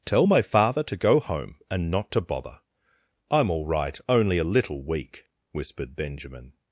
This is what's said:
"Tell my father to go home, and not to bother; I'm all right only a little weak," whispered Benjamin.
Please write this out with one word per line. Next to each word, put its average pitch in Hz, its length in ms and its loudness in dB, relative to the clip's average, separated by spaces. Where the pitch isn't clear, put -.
"Tell 127 220 4
my 185 160 4
father 113 420 2
to - 120 -6
go 117 240 4
home, 71 380 -6
and 87 220 -2
not 98 220 -4
to 117 100 0
bother; 65 380 -8
I'm 143 200 2
all 80 160 -2
right 76 420 -2
only 107 300 4
a 82 60 2
little 82 380 -2
weak," 73 440 -6
whispered 67 440 -8
Benjamin. 69 580 -10